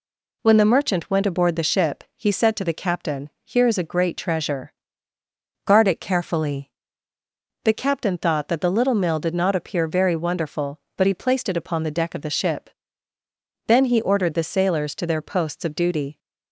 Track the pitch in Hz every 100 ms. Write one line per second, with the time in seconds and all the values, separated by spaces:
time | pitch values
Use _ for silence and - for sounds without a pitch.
0 | _ _ _ _ 220 214 208 247 285 180
1 | - 196 196 175 175 160 160 202 160 -
2 | - _ 208 196 220 220 170 160 185 175
3 | - 139 147 _ _ 247 247 202 165 175
4 | 180 - - 160 151 139 127 _ _ _
5 | _ _ _ _ _ _ - 208 202 -
6 | - 180 - 165 151 139 139 _ _ _
7 | _ _ _ _ _ _ 226 220 269 277
8 | 208 180 175 156 - 160 180 196 262 220
9 | 175 160 160 170 185 202 - 175 160 180
10 | 190 165 170 180 156 - 143 151 _ -
11 | 185 - - 262 - 165 - 165 160 156
12 | 165 156 - - 175 151 - _ _ _
13 | _ _ _ _ _ _ - 240 262 233
14 | - 196 180 156 160 190 190 160 147 -
15 | 165 156 - 190 156 - 156 151 175 160
16 | 143 - _ _ _